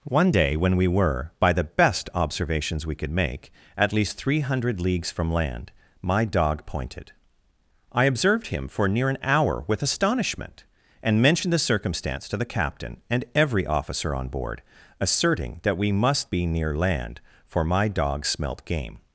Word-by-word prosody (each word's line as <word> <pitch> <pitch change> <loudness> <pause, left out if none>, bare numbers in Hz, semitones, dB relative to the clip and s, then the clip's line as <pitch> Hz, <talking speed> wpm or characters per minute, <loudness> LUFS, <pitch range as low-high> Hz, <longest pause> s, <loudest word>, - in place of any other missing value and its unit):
One 160 +8 +4
day 75 - +3
when 90 +3 +2
we 90 0 +4
were, 80 -6 0
by - - +5
the - - +1
best - - +3
observations 80 0 -2
we 80 - -4
could 70 - -6
make, 75 -6 -2 0.2
at 105 0 +3
least 105 -2 0
three 150 +3 0
hundred 125 -7 -1
leagues 90 -1 -1
from 80 -1 -3
land, 70 -8 -3 0.3
my 95 +5 +2
dog 75 -8 0
pointed; 60 - -9 0.8
I 125 - +3
observed 190 - +3
him 65 -2 -5
for 100 +6 0
near 125 +7 +1
an 135 - -2
hour 145 +2 +2
with 110 +4 -1
astonishment, 195 - -1 0.4
and 110 -1 +3
mentioned 170 +7 +5
the 170 - +4
circumstance 100 - -1
to - - -4
the - - -2
captain - - -4
and 120 +1 0
every 140 -11 +3
officer 75 -2 -2
on 65 -1 -5
board, 65 - -7 0.4
asserting - - +1
that - - +1
we 105 0 +1
must 125 +7 +2
be 90 -3 -1
near 80 -2 -2
land, 75 -9 -2 0.3
for - - -1
my 95 +6 +2
dog 70 -7 -2
smelt - - -2
game. - - -5
95 Hz, 170 wpm, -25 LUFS, 80-125 Hz, 0.8 s, by